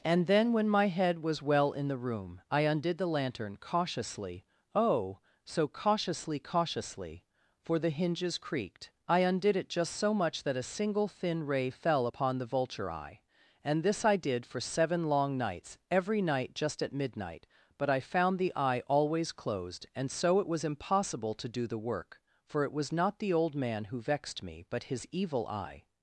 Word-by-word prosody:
And 170 +2 +4
then, 210 +5 +6
when 220 -2 +3
my 205 -1 +6
head 175 -3 +2
was 155 -2 -2
well 145 0 +4
in 140 0 -3
the 140 -1 -2
room, 105 -8 -6
I 145 - +4
undid 155 +3 +2
the 190 - 0
lantern 130 - -2
cautiously, 105 - -3 0.3
oh, 95 +1 +2 0.3
so 160 -4 0
cautiously, 175 -5 0
cautiously 115 - -3 0.4
(for 165 - +1
the 165 +1 +1
hinges 175 +1 -1
creaked), 120 - -6 0.2
I 170 +2 +6
undid 185 +3 +4
it 185 - -2
just 170 -2 -1
so 210 0 +2
much 165 -6 +1
that 140 -3 -1
a 130 - -2
single 210 - 0
thin 170 -4 -3
ray 135 -3 +1
fell 135 -1 +2
upon 130 +2 0
the 130 - -4
vulture 125 -5 -2
eye. 75 -3 -11 0.4
And 150 +3 +1
this 205 +4 +1
I 210 -2 +7
did 130 -9 -2
for 125 - -7
seven 165 +7 +1
long 140 -2 +2
nights, 110 -9 -5
every 195 +4 +3
night 140 -8 0
just 150 0 -2
at - - -2
midnight, 110 - -6 0.3
but 140 0 0
I 135 - +4
found 180 +7 +2
the 185 -1 +1
eye 130 -3 +1
always 150 +3 +2
closed; 90 -3 -6
and 130 +1 -3
so 180 +2 +4
it 205 - +1
was 165 -1 -1
impossible 150 - -1
to 130 - -7
do 120 +1 -3
the 115 0 -5
work; 115 +2 -6 0.2
for 150 - -1
it 140 - 0
was 145 0 -3
not 185 +5 +1
the 205 -4 0
old 165 -2 +2
man 115 -6 -2
who 125 +4 -7
vexed 140 -3 -3
me, 85 -1 -13
but 120 +2 -4
his 120 - -7
Evil 170 - -2
Eye. 100 -4 -8
150 Hz, 190 wpm, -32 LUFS, 125-175 Hz, 0.4 s, I